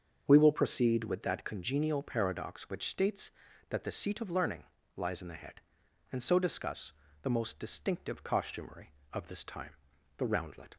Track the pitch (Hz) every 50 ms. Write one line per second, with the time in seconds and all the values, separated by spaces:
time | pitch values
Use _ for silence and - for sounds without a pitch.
0 | _ _ _ _ _ - 143 151 151 151 147 - 143 - - - 123 117 117 113
1 | 117 101 95 - - 104 92 92 - - 110 98 87 113 135 143 156 156 151 139
2 | 143 - - 120 101 92 90 90 - 82 - - - _ 101 92 - - - -
3 | 190 208 208 - - - _ - - - - - _ _ - 101 - 104 - -
4 | - 196 208 - 226 185 170 185 175 117 87 76 - - _ _ _ _ _ 95
5 | 95 90 92 - 92 87 80 76 71 69 - - _ _ _ _ _ _ _ _
6 | _ _ - 127 - - 180 180 180 170 - - - 78 73 - - - - -
7 | - - - - - 135 123 117 113 - - - - 110 - - - 202 180 -
8 | - - 120 117 - - 120 101 - - - - 80 - - 85 104 - - -
9 | - - - 104 - - 95 - - - - - 69 - - _ _ _ _ _
10 | _ _ _ - 131 110 107 87 82 76 - - - - -